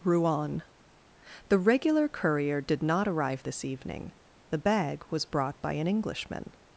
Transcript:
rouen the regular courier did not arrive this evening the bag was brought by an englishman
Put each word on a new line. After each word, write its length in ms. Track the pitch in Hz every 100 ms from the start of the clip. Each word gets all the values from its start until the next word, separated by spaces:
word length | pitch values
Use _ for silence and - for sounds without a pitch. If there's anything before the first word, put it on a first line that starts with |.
rouen 600 | 180 170 165 151 147 147 - - - - - - - - -
the 80 | 196
regular 500 | 190 262 311 311 302
courier 540 | - 170 147 143 143
did 200 | 143 147
not 260 | 156 170 208
arrive 360 | 160 135 135
this 200 | 135 -
evening 500 | 139 131 - - - - - - -
the 80 | 156
bag 460 | 202 214 147 147 -
was 160 | 156 -
brought 340 | 151 135 -
by 140 | 151
an 120 | 147 165
englishman 680 | 214 - - - - - - -